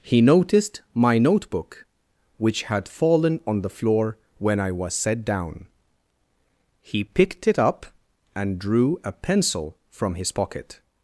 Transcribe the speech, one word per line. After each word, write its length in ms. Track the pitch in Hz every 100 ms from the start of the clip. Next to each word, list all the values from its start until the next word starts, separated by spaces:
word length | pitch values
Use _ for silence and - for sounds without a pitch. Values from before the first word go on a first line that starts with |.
He 200 | - 120
noticed 600 | 117 175 180 208 208 - _
my 240 | 117 120 117
notebook, 680 | 127 202 - 90 - - - _ _ _ _ _
which 260 | 110 110
had 240 | - 104 -
fallen 520 | - 160 165 165 160
on 160 | - 107
the 80 | 95
floor 480 | - 113 110 110 113 _ _
when 200 | 104 104
I 120 | 95
was 220 | 90 90
set 300 | - 110 113
down; 440 | 110 101 85 82 - _ _ _ _ _ _ _ _ _ _ _
he 220 | - 104
picked 440 | 101 - 190 - 220
it 120 | 208
up 260 | 117 - - _ _ _ _
and 240 | - 101 90
drew 400 | 101 117 127 180
a 80 | 104
pencil 680 | - - 196 175 87 78 - _
from 260 | - 104
his 160 | 90 92
pocket. 500 | - 95 - - - _ _